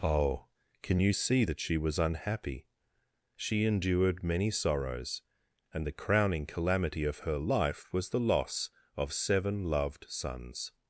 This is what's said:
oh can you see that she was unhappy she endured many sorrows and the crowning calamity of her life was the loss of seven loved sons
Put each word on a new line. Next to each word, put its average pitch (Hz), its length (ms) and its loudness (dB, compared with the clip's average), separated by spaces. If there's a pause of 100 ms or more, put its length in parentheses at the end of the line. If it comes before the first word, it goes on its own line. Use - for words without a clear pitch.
oh 73 440 2 (340)
can 92 180 2
you 98 140 6
see 123 340 2
that 85 180 0
she 80 180 -2
was 78 200 0
unhappy 82 680 -2 (680)
she 107 280 0
endured 92 600 2
many 90 260 2
sorrows 65 720 -2 (500)
and 78 140 -4
the 73 60 -2
crowning 98 540 2
calamity 85 580 0
of 73 160 -2
her 76 180 -2
life 80 560 -2
was 90 160 -2
the 123 100 0
loss 95 500 0 (260)
of 71 160 -4
seven 101 520 0
loved 71 440 -2
sons 62 640 -8 (180)